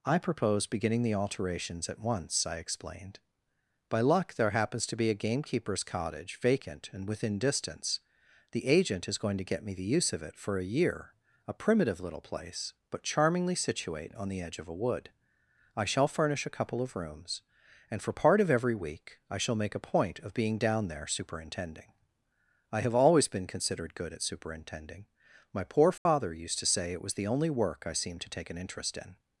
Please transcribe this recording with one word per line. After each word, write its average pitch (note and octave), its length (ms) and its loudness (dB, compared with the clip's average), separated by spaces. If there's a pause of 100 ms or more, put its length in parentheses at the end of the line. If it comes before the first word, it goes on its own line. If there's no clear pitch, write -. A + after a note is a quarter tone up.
"I D3 140 4
propose G#2+ 480 2
beginning A2+ 380 0
the A2+ 100 2
alterations F2+ 760 -2
at - 120 -8
once," G#2 480 -2
I E2 100 -4
explained. F2+ 640 -10 (680)
"By A2+ 140 2
luck D#3+ 320 4
there A2 160 2
happens A2 380 0
to - 80 -4
be A2+ 160 2
a G2+ 140 -2
gamekeeper's A2+ 580 -2
cottage E2 560 -6
vacant B2 520 0
and F#2+ 160 -8
within G#2 300 -2
distance. - 640 -2 (520)
The A#2 140 -2
agent C3+ 420 4
is G2+ 120 -4
going G2+ 180 0
to F#2+ 60 -2
get F#2 200 -2
me G2+ 120 -6
the F#2 80 -6
use C#3 280 2
of D#2+ 120 -6
it D#2 140 -10
for G2+ 200 -2
a F#2 60 -2
year, G#2 500 -2 (340)
a G#2+ 60 -6
primitive D#3+ 460 2
little E2+ 220 -6
place, - 520 -8 (160)
but - 140 -8
charmingly F3+ 500 2
situate - 640 -2
on G2 120 -6
the F#2+ 140 -4
edge E2 160 -8
of D#2+ 100 -10
a E2+ 60 -8
wood. G2+ 380 -2 (640)
I G#2+ 100 0
shall C3+ 220 4
furnish D3 400 0
a - 80 -10
couple A#2+ 260 -2
of B2+ 140 -4
rooms; D#2+ 480 -8 (480)
and G#2+ 100 -4
for - 100 -2
part F3 300 6
of F#3 80 4
every B2 260 4
week E2 440 -8 (100)
I G2 80 -4
shall A#2 180 0
make G#2+ 200 0
a - 140 -6
point B2+ 300 2
of G2+ 140 -10
being A2 240 2
down A2 300 4
there, D2+ 180 -6
superintending. D#2+ 880 -6 (800)
I A2 100 0
have A#2 140 0
always C#3+ 320 8
been F#2+ 180 -4
considered E2+ 500 -6
good D#2+ 180 -8
at D#2 100 -8
superintending. D#2+ 840 -10 (480)
My G2 100 -2
poor D#3 280 6
father C#3+ 420 0
used E2 260 -6
to - 60 -8
say F2 260 2
it F2 120 -6
was G2+ 100 -4
the G2+ 140 -2
only C#3+ 240 0
work G#2 340 0
I E2 80 -4
seemed E2+ 280 -4
to - 80 -10
take F2 200 -8
an E2+ 80 -8
interest - 400 -6
in. F#2+ 200 -14 (220)